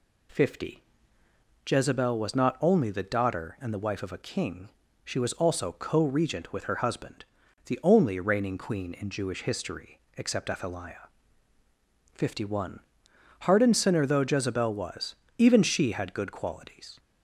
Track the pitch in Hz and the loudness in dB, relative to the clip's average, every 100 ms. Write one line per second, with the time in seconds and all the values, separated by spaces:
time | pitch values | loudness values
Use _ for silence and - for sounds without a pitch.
0 | _ _ _ - 139 - 85 - _ _ | _ _ _ 0 0 0 -10 -10 _ _
1 | _ _ _ _ _ _ - 139 135 127 | _ _ _ _ _ _ 0 2 2 0
2 | 123 117 104 131 127 - 160 190 113 98 | 0 0 -2 2 2 2 2 2 2 -2
3 | 92 117 123 90 80 - 123 104 107 98 | -2 0 0 0 -8 -10 -6 -4 -4 -4
4 | - - - - 131 87 98 _ _ _ | -8 -12 -8 -4 -4 -6 -18 _ _ _
5 | - 135 123 - 170 - 90 - - 156 | -6 -2 -2 2 0 0 -6 -8 0 2
6 | 156 139 165 90 - 98 - 98 120 110 | 2 0 -2 -4 -8 -8 -4 -2 -2 -4
7 | - - - _ _ _ - 123 170 226 | -14 -20 -20 _ _ _ -10 -2 6 6
8 | 131 95 95 104 98 95 - 104 90 - | 6 0 0 0 -2 -6 -6 -6 -6 -8
9 | 104 98 98 90 - 120 - 80 - - | -8 -6 -6 -4 -4 -4 -6 -12 -14 -20
10 | _ - - 101 - 127 92 87 85 - | _ -12 -6 -6 -6 -8 -8 -10 -14 -18
11 | - _ _ _ _ _ _ _ _ _ | -20 _ _ _ _ _ _ _ _ _
12 | _ - 147 - 101 104 90 - _ _ | _ -6 -6 -4 -6 -4 -6 -12 _ _
13 | _ _ _ _ - 202 247 208 202 170 | _ _ _ _ 2 6 6 4 2 2
14 | 139 143 135 143 120 120 117 104 87 - | 2 2 2 0 0 -2 -2 -2 -8 -8
15 | - - _ - 240 233 175 - 131 98 | -12 -12 _ 4 8 8 6 2 0 0
16 | 92 - 98 - 95 71 - - - - | -4 -4 -6 -4 -8 -8 -18 -20 -20 -20
17 | _ _ | _ _